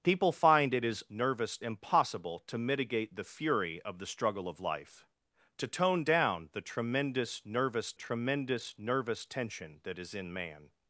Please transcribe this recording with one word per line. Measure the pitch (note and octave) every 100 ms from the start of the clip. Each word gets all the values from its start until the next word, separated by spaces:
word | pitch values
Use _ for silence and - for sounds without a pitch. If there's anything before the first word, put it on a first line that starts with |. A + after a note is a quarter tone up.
People | F3 F#3 F#3
find | - D#3+ D3+ C#3
it | B2
is | A#2 G#2+ -
nervous | G#2 B2+ A#2+ A2 -
impossible | A#2 G#2+ - E3+ C3+ G#2 E2+ E2+
to | - A#2
mitigate | A#2+ C#3 A#2+ A2+ A2 F#2+
the |
fury | G2 - D#3 A#2+ F2 E2
of | G#2 F2+
the | F#2+
struggle | - A2+ G2 F2+
of | D#2+
life, | F2+ D2+ D2 - _ _ _ _ _ -
to | C3
tone | - F#3 F3+
down | D3+ E3 C3+ F2 E2
the | G#2
tremendous | - - A#2 C3 C#3+ C3 A#2 - G#2
nervous | A#2 C3 A2+ -
tremendous | - - A#2 B2 C#3+ C3 A#2+ - -
nervous | G#2+ C3 A#2 A2 -
tension | C3+ A#2 - D#2+ D2+
that | G2 F2
is | F2+
in | G#2 F2+
man. | F2+ E2+ D2+ D2 _